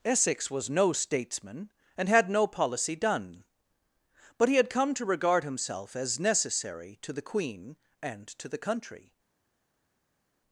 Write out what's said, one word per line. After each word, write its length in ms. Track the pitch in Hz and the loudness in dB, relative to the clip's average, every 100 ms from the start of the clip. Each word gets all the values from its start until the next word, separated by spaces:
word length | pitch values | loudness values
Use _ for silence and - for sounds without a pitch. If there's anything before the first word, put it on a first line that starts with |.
Essex 460 | 220 247 - 135 - | 2 2 2 0 -4
was 200 | 135 123 | -4 0
no 240 | 156 196 | 4 4
statesman, 760 | 151 - 139 117 - 98 127 208 _ _ | 2 0 -2 -2 -8 -10 -12 -12 _ _
and 140 | - 190 | -4 4
had 200 | 226 185 | 4 6
no 180 | 208 214 | 2 2
policy; 480 | 190 143 120 - | 2 0 0 -4
done 480 | 160 220 160 92 90 - _ _ _ _ _ _ _ - _ | 0 0 0 -4 -14 -20 _ _ _ _ _ _ _ -20 _
but 120 | 240 | 4
he 60 | |
had 140 | 269 247 | 6 4
come 220 | 247 277 | 2 0
to 100 | 269 | 0
regard 380 | 214 170 175 175 | 0 2 4 4
himself 520 | 147 127 - 95 101 | 2 -6 -6 -6 -8
as 240 | 127 127 120 | -6 -4 0
necessary 760 | 202 214 - - 104 82 90 107 | 2 2 0 -2 -4 -10 -12 -14
to 100 | - | -8
the 80 | 143 | -8
Queen 560 | - 214 151 98 101 156 _ _ | -4 -4 -2 -8 -14 -18 _ _
and 260 | 143 104 104 | -10 -10 -14
to 220 | - 135 | -14 -10
the 80 | 160 | -6
country. 560 | - 226 - - - _ _ _ _ _ _ _ _ _ _ _ _ _ _ | -4 -4 -6 -18 -20 _ _ _ _ _ _ _ _ _ _ _ _ _ _